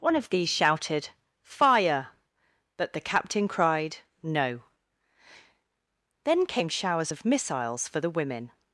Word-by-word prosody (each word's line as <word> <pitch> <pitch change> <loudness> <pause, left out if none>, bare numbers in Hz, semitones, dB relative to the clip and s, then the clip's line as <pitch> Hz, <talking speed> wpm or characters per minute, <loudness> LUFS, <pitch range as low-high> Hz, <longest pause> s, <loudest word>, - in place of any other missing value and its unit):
One 335 +1 +3
of 285 -6 -2
these 180 -3 +1
shouted 155 -1 +2 0.3
"Fire!" 190 - +4 0.7
but - - -4
the - - -4
captain 205 -1 0
cried" 160 -4 +1 0.3
No." 140 -6 -2 1.6
Then 345 +4 +3
came 245 - -1
showers 165 -2 -1
of 155 - -11
missiles 130 - 0
for 155 - -4
the 170 +2 -2
women. 130 -8 -5
160 Hz, 125 wpm, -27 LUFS, 145-205 Hz, 1.6 s, Fire